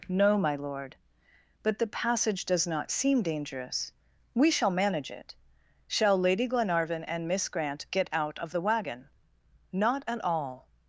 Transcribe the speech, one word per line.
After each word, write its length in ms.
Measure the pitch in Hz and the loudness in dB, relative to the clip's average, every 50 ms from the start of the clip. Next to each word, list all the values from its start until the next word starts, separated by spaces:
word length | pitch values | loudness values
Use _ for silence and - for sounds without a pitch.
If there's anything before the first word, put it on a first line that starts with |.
| - - | -6 -2
"No, 260 | 180 190 202 202 208 | 0 4 4 4 4
my 200 | 208 180 151 147 | 4 2 0 0
Lord; 400 | 139 143 143 139 139 139 131 - _ _ _ _ _ _ _ _ _ _ _ _ _ | -2 -4 -6 -6 -8 -10 -10 -14 _ _ _ _ _ _ _ _ _ _ _ _ _
but 160 | - 220 214 | -2 -2 0
the 80 | - 233 | 0 -2
passage 600 | 214 - - - 233 240 226 - 226 202 185 - | -2 -2 -2 0 0 0 2 0 0 -2 -2 0
does 200 | - 185 170 - | 0 0 2 2
not 240 | 175 165 151 - - | 0 -2 -2 -2 -4
seem 320 | - - - 277 277 254 | -4 0 2 2 2 2
dangerous. 720 | 185 165 156 151 147 - 139 131 127 131 - - - - _ _ _ _ _ _ _ _ _ | 2 0 -2 -2 -4 -6 -8 -8 -8 -6 -6 -6 -6 -6 _ _ _ _ _ _ _ _ _
We 160 | 226 277 330 | 4 4 4
shall 220 | 302 - 254 202 | 4 2 2 2
manage 400 | 180 180 196 202 190 151 131 - | 2 2 2 2 0 -2 -4 -6
it." 240 | - - - - - _ - - - _ _ _ _ _ _ | -12 -12 -14 -18 -20 _ -20 -20 -20 _ _ _ _ _ _
"Shall 300 | _ - - 214 208 196 | _ 0 2 4 4 4
Lady 300 | 185 180 185 190 190 247 | 6 6 4 4 4 2
Glenarvan 560 | 233 254 247 226 196 175 165 165 160 165 160 - | 0 2 0 2 2 2 2 2 0 -2 -4 -4
and 240 | - 170 170 165 | -4 -4 -4 0
Miss 200 | 165 180 196 - - | 0 0 0 -2 -4
Grant 360 | - 170 156 143 143 147 - - | -2 -2 -2 -2 -4 -6 -8 -4
get 180 | - 190 180 - | -2 -2 -2 0
out 280 | - 165 151 151 - - | 0 -2 -2 -2 -4 -8
of 160 | 180 160 170 | -10 -4 -4
the 80 | 175 | -2
wagon?" 480 | 170 202 226 226 196 143 120 123 135 - _ _ _ _ _ _ _ _ _ - _ _ - | 0 0 0 0 -2 -6 -8 -10 -14 -20 _ _ _ _ _ _ _ _ _ -20 _ _ -2
"Not 320 | 185 202 233 262 277 - | 2 2 2 2 0 -4
at 140 | - 240 226 | -6 -6 -2
all. 480 | - 175 170 160 143 131 127 127 - _ _ _ _ | 0 0 0 0 -2 -6 -10 -12 -18 _ _ _ _